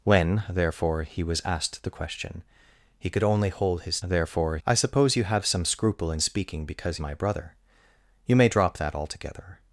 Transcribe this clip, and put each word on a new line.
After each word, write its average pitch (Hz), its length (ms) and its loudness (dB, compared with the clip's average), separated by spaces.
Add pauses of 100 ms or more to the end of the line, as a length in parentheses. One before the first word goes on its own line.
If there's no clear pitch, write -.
When, 98 460 4
therefore, 82 540 0
he 85 200 -6
was 82 220 -2
asked - 380 -4
the - 80 -6
question - 520 -10 (540)
he - 120 -6
could 101 140 0
only 104 260 4
hold 92 320 0
his - 220 -6
therefore. 82 600 0
"I 120 80 2
suppose 135 420 2
you 120 80 2
have 104 220 -2
some 90 200 0
scruple 87 460 0
in 78 80 -2
speaking 80 460 -4
because 82 340 -6
my 73 140 -6
brother? 98 420 -4 (720)
You 123 100 4
may 123 120 8
drop 98 300 2
that 76 160 -4
altogether." - 680 -10 (120)